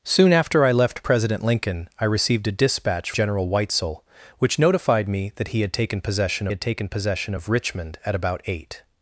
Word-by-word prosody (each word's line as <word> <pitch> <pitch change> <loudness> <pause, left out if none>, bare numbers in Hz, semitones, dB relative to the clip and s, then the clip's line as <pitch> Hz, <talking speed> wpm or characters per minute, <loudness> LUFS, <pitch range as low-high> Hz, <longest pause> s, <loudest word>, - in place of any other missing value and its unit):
Soon 185 -2 +6
after 155 -3 +5
I 130 - +5
left 125 0 +2
President 115 -4 +1
Lincoln 105 -7 -1
I 110 - 0
received 110 +1 +1
a - - 0
dispatch 95 -6 0
General 100 -4 -1
Weitzel 100 -6 -1 0.4
which 130 - +2
notified 150 - +3
me 100 +1 -4
that - - -5
he 115 - -2
had 100 -3 -2
taken 110 -3 -2
possession 100 -1 -2
had 100 -2 -5
taken 110 -4 -3
possession 100 -1 -3
of 95 +2 -8
Richmond 90 -8 -3
at 105 - -2
about 90 -1 -3
eight. 85 -5 -8
105 Hz, 185 wpm, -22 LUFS, 95-115 Hz, 0.4 s, Soon